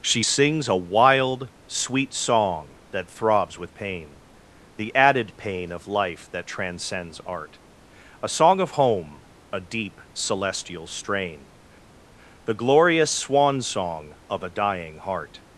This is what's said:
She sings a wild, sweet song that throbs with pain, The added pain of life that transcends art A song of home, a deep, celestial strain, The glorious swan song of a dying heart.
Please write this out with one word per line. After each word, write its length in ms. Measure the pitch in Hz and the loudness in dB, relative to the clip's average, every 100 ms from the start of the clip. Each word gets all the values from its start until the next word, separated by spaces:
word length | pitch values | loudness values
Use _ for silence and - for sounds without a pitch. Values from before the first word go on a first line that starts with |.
She 200 | - 120 | 0 0
sings 480 | 110 - 147 156 117 | 0 4 2 2 0
a 80 | 95 | -2
wild, 720 | 87 104 131 135 131 127 127 - - | 2 4 6 6 2 -4 -10 -16 -12
sweet 480 | - - 131 135 | -8 -2 -2 -2
song 600 | - - 117 101 82 73 - - | -4 2 2 2 -2 -10 -20 -10
that 180 | 98 90 | -8 -8
throbs 480 | - 110 107 87 - | -2 2 2 0 -8
with 160 | - | -14
pain, 480 | - 101 90 78 69 - - - - - - | -10 -10 -8 -12 -20 -20 -20 -20 -20 -20 -10
The 180 | 110 | -2
added 380 | 135 139 135 107 - | 4 6 4 -2 -8
pain 360 | 107 92 87 | -8 -6 -8
of 160 | 87 - | -10 -4
life 400 | 101 95 80 - | -2 -2 -6 -10
that 160 | 90 - | -10 -10
transcends 720 | - 92 87 - 95 87 78 | -8 -8 -6 -8 -8 -10 -14
art 340 | - 87 76 - - - - - - - | -10 -10 -12 -20 -20 -20 -20 -20 -20 -10
A 60 | 113 | -6
song 320 | - 160 190 | 4 6 6
of 100 | 175 | 0
home, 520 | - 131 101 76 73 - - - | 2 4 2 -4 -16 -20 -20 -10
a 60 | 98 | -10
deep, 420 | 90 113 98 - - | -8 -8 -8 -12 -16
celestial 760 | - - 101 98 - - 85 80 | -8 -4 0 -2 -4 -10 -12 -12
strain, 680 | - - 101 90 73 69 - - - - - - - - - | -12 -4 -2 -2 -8 -20 -20 -20 -20 -20 -20 -20 -20 -20 -10
The 100 | - | -6
glorious 560 | 107 120 143 175 160 151 | -2 4 6 6 4 2
swan 520 | - - 139 143 139 | -2 0 4 4 2
song 520 | 117 104 90 80 76 - - | -4 -4 -4 -6 -12 -20 -8
of 140 | 98 | -8
a 60 | 92 | -6
dying 480 | 95 101 92 82 78 | -2 -2 -2 -8 -12
heart. 440 | 95 92 78 - - | -6 -6 -8 -18 -20